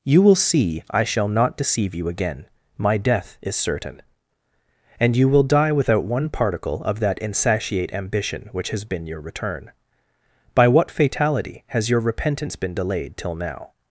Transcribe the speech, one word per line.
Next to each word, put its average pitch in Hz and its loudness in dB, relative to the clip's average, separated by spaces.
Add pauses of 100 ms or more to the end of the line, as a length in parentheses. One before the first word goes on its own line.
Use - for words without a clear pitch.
"You 147 6
will 196 8
see 95 0
I 113 2
shall 107 0
not 113 0
deceive 104 -2
you 85 -4
again; 85 -4 (320)
my 107 0
death 107 -2
is 95 -6
certain." 73 -6 (1000)
"And 120 2
you 131 4
will 139 6
die 147 2
without 123 2
one 123 -2
particle 85 -4
of 107 -2
that 104 -2
insatiate 104 -2
ambition 98 -6
which 92 -6
has 107 -6
been 87 -6
your 80 -8
return! 82 -8 (840)
By 123 8
what 139 4
fatality - -2
has 110 -2
your 120 4
repentance 143 -4
been 90 -6
delayed 90 -4
till 85 -6
now?" 82 -8 (180)